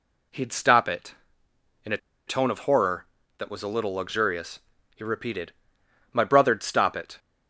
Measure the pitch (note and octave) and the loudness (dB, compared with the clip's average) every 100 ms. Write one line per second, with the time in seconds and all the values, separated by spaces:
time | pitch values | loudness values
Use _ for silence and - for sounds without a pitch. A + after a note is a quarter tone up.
0 | _ _ _ - B2 - - A#2+ - F2 | _ _ _ -8 -6 -2 6 6 4 -8
1 | - - _ _ _ _ _ _ G#2+ G#2+ | -10 -20 _ _ _ _ _ _ -8 -8
2 | _ _ - C3 C3 G#2+ - C#3 F#2+ F2 | _ _ -8 -2 -2 -2 2 2 2 -2
3 | - _ _ _ G#2 G2+ G#2 A2+ G#2+ F#2+ | -10 _ _ _ -12 -8 -4 -4 -4 -6
4 | F2+ G#2+ G#2+ F2 E2 - _ _ _ _ | -6 -2 -2 -2 -8 -18 _ _ _ _
5 | A2 A2 A#2+ F#2+ E2+ _ _ _ _ _ | -8 -6 -6 -8 -10 _ _ _ _ _
6 | _ A#2+ - C#3 C3 G#2+ - B2+ F#2+ E2 | _ -2 6 6 6 2 0 0 0 -2
7 | - - _ _ | -12 -18 _ _